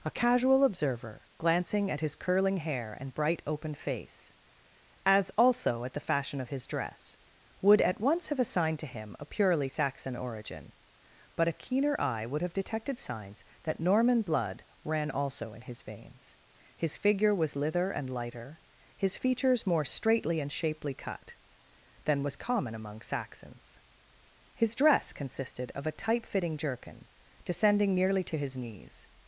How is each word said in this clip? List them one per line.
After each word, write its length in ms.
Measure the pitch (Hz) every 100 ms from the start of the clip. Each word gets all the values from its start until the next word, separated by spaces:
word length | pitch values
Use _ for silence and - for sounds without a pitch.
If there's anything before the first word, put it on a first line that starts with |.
A 80 | 151
casual 520 | - 240 247 262 262
observer 580 | 269 190 143 120 117 107 - _
glancing 540 | 165 170 175 208 196
at 80 | 135
his 160 | 151
curling 420 | - - 185 190 196
hair 400 | 156 131 110 -
and 140 | 135
bright 300 | - 151 170
open 300 | - 151 156
face, 580 | 147 - 117 73 - - - - - _ - - -
as 260 | 190 196 185 -
also 460 | 247 240 135 117
at 100 | 123
the 60 | 147
fashion 420 | - 143 - 139
of 80 | 127
his 160 | 135
dress, 520 | - 143 98 - - - - - - -
would 200 | 196 208
at 200 | 180 180
once 280 | 233 339 -
have 100 | 262
assigned 400 | 247 185 160 160
to 80 | 139
him 280 | 113 107 -
a 80 | 151
purely 420 | - 196 165 135
Saxon 480 | - 139 - -
origin; 560 | 123 123 110 - 80 69 - _ _ - - -
but 140 | - 165
a 100 | -
keener 420 | - 254 294 285
eye 260 | 139 113 117
would 160 | 147
have 100 | 175
detected 440 | - 190 220 - 254
signs 460 | - 113 98 104 - -
that 160 | - -
Norman 420 | 170 208 240 240
blood 400 | 202 147 101 98 - -
ran 260 | 151 156 151
also 420 | 135 139 - 110
in 100 | 107
his 200 | 120 120
veins, 540 | - 101 113 - - - _ - - -
his 200 | 160 -
figure 380 | - 190 208
was 220 | 202 156 143
lither 340 | 147 170 190
and 180 | - 131
lighter, 520 | 123 120 120 127 160 - - -
his 240 | - 190 -
features 480 | 254 247 262 247 -
more 180 | 170
straightly 540 | 143 - 220 226 - 165
and 140 | 143
shapely 420 | - 160 156 147
cut, 400 | 135 - - - - - - - - - -
than 180 | - 143
was 140 | 139 -
common 360 | - 247 123
among 280 | 113 107 107
Saxons. 800 | - 127 107 - - - - - - - - - - - -
His 220 | - 220 -
dress 360 | 302 220 -
consisted 600 | - 139 - 131 - 127
of 140 | - 147
a 40 |
tight 320 | - - 233
fitting 320 | - 196 170 156
jerkin, 500 | 151 127 - - - - - -
descending 520 | - - 214 208 202 185
nearly 260 | 185 196
to 160 | 190 151
his 180 | 139 127
knees. 520 | 120 101 - - - -